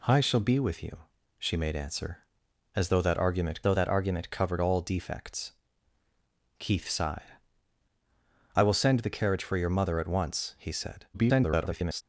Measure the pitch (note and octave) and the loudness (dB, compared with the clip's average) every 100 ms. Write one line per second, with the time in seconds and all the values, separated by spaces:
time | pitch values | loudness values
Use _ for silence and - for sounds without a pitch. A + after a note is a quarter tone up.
0 | - C#3 C3+ B2 G#2+ C3 A#2+ - - - | 4 4 4 2 2 2 0 -4 -8 -12
1 | - _ _ _ - E2 D#2 D#2 C#2+ - | -18 _ _ _ -4 -2 -2 -2 -6 -8
2 | D#2+ E2 _ _ _ _ _ - F2+ F#2 | -8 -10 _ _ _ _ _ -4 2 2
3 | F2 E2+ F#2 F2+ E2+ E2 G2+ F#2+ F2+ G2 | 2 2 0 0 -2 0 0 2 2 0
4 | F#2+ F2 - - F#2 F2+ F2+ F#2 E2+ F2+ | 0 -4 -6 -4 -2 0 2 0 0 -4
5 | - - - - - _ _ _ _ _ | -4 -10 -10 -12 -14 _ _ _ _ _
6 | _ _ _ _ _ _ - F#2+ - - | _ _ _ _ _ _ -2 0 0 -4
7 | D#2+ - - - _ _ _ _ _ _ | -4 -4 -12 -20 _ _ _ _ _ _
8 | _ _ _ _ _ - G#2 G2+ C3+ C3 | _ _ _ _ _ 2 4 4 2 2
9 | G#2+ - G#2 F#2+ - F#2+ F2 F#2 F#2 E2 | 0 -2 0 0 -2 -2 0 0 0 0
10 | E2 F#2 D#2+ - - - - - - - | 0 -2 -2 -4 -8 -10 -10 -8 -10 -12
11 | - - A#2 C3+ F#2 D#2 E2 E2+ E2+ - | -18 0 4 4 4 2 0 -4 -4 -4